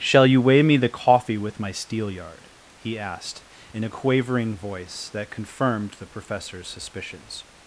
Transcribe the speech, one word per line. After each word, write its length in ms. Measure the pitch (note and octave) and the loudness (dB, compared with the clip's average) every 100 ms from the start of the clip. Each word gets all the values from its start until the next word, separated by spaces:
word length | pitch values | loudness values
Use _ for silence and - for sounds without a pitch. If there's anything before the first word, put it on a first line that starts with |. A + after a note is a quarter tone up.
"Shall 220 | - C#3 | 6 6
you 160 | C3 C3 | 8 6
weigh 220 | B2+ C3+ | 6 6
me 140 | D#3 C#3+ | 6 4
the 120 | A#2+ | 2
coffee 480 | - - B2 - G#2+ | 0 4 4 4 -4
with 220 | G#2 - | -4 -6
my 100 | G2+ | -8
steelyard?" 760 | F#2 - A2 G#2 F#2 E2+ D#2+ - - - | -8 -8 -6 -4 -8 -12 -18 -20 -20 -20
he 220 | - A2+ A2 | -12 -10 -8
asked, 460 | G2+ E2+ - - - - - | -8 -10 -12 -16 -20 -20 -14
in 100 | A2 | -8
a 60 | A2 | -8
quavering 680 | - C3+ C3 B2 B2 A2+ F#2 | -4 0 0 0 -2 -2 -6
voice 540 | G2+ F#2 F2 - - | -10 -10 -12 -14 -10
that 200 | G#2 G#2 | -10 -10
confirmed 640 | - G#2 - C3 A2 G2+ - | -10 -12 -2 -2 0 -6 -12
the 80 | F#2+ | -16
professor's 640 | G#2+ - G2+ - F#2 F2 | -16 -10 -10 -8 -14 -16
suspicions. 760 | - - F#2+ - F#2 - - - - | -16 -14 -12 -14 -16 -18 -18 -18 -20